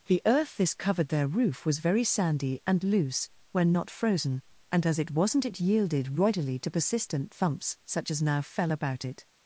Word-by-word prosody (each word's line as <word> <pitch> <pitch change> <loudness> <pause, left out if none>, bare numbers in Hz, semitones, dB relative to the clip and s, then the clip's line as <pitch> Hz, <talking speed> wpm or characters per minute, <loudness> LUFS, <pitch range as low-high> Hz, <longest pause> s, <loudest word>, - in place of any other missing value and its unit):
The 185 -2 +3
earth 285 +7 +3
this 185 -4 +2
covered 190 -6 0
their 145 -1 +1
roof 180 - 0
was 155 -2 +1
very 180 +9 +2
sandy 150 - 0
and 190 -1 +2
loose, 190 -10 +1 0.2
when 175 -2 +3
not 175 -1 +1
frozen, 150 - -1 0.3
and 175 -1 +2
as 160 -1 +2
it 155 +1 -2
wasn't, 210 - +2
it 205 -7 -6
yielded 175 -8 +1
readily 170 -11 +1
to 175 - -4
persistent 165 -2 -1
thumps 170 -7 -2
such 165 0 -3
as 155 0 -1
now 145 -1 +1
fell 165 +3 -2
about 135 -4 -3
it. 130 0 -10
170 Hz, 190 wpm, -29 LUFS, 145-195 Hz, 0.3 s, The